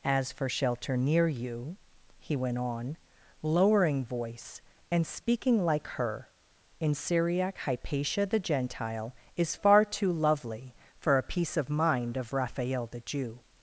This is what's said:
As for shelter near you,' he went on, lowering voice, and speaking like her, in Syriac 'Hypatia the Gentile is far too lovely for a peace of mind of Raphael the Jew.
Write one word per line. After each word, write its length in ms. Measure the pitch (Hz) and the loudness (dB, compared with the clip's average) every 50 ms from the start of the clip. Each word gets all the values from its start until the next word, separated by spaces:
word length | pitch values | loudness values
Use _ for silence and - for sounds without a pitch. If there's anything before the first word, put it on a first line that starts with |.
| - | 0
As 280 | 147 135 135 131 - | 2 0 0 0 -2
for 180 | - - 139 127 | -4 -4 -4 -4
shelter 480 | - - 139 123 123 - - - 131 | -2 0 0 0 0 -2 -2 -2 0
near 300 | 123 127 143 156 165 170 | 0 2 2 4 4 2
you,' 500 | 165 143 120 120 123 117 117 123 147 190 - - _ - - - - - - | 2 0 -4 -6 -6 -6 -6 -8 -8 -10 -12 -18 _ -20 -20 -20 -20 -20 -20
he 160 | - - 156 | -4 -4 -2
went 220 | 131 127 127 120 | -2 0 -2 -2
on, 400 | 123 123 123 117 117 117 127 160 - - _ _ _ - - - - | -2 -2 -2 -4 -4 -6 -6 -8 -10 -14 _ _ _ -20 -20 -16 -6
lowering 640 | - 156 156 175 190 208 214 208 185 160 143 135 127 | -2 0 4 4 4 6 6 4 4 4 2 0 -2
voice, 560 | 113 127 120 120 117 117 - - - - - - - _ _ - _ | -2 -4 -4 -4 -6 -8 -12 -14 -16 -16 -18 -20 -20 _ _ -6 _
and 160 | 175 170 160 | 0 0 0
speaking 580 | - - - _ - 240 - - 262 240 214 180 | -2 -6 -6 _ 0 0 2 2 2 2 4 4
like 240 | 170 151 151 - | 2 0 0 -2
her, 400 | - - - 127 113 107 113 - _ _ _ _ _ _ _ _ _ _ - | -6 -4 -2 -2 -2 -2 -6 -12 _ _ _ _ _ _ _ _ _ _ -2
in 160 | 160 151 147 | 0 0 0
Syriac 640 | - - - 175 170 165 170 175 180 185 190 - | 0 0 0 0 2 2 2 0 0 0 -2 -4
'Hypatia 680 | - - 147 127 - - - 147 139 143 - - 202 202 | -6 -4 -4 -2 -2 -2 -2 -2 -2 -2 -2 0 0 0
the 140 | 190 - 214 | 0 0 -2
Gentile 760 | 180 - 156 135 127 123 - - 123 113 113 113 110 123 - - - - - | 0 0 0 0 0 -4 -4 -6 -6 -4 -4 -6 -6 -8 -10 -14 -20 -12 -2
is 200 | - 170 - - | -2 -2 -2 -2
far 280 | - - 202 202 208 214 | 2 6 8 8 8 6
too 280 | 208 - - 208 185 | 4 -2 -2 -2 0
lovely 600 | 175 160 156 151 156 143 - 117 110 113 131 127 - - - - _ | 0 2 2 2 2 2 -2 -8 -8 -8 -10 -16 -18 -20 -20 -20 _
for 200 | - - 160 139 | -4 0 2 2
a 60 | 135 127 | 2 2
peace 340 | - - 180 170 - - | 0 -2 -2 -2 0 0
of 120 | 175 131 139 | -2 -2 0
mind 480 | 147 151 160 165 139 123 120 120 120 | 0 0 2 2 2 0 -2 -2 -4
of 160 | 131 123 107 131 | -4 -4 -2 -2
Raphael 540 | 135 127 120 - - 123 127 131 127 120 | -2 -2 -2 -2 -4 -2 -2 -2 -2 -4
the 140 | 113 - 120 | -6 -8 -12
Jew. 380 | - - - 143 131 117 110 120 _ _ _ _ | -10 -6 -4 -4 -4 -4 -8 -12 _ _ _ _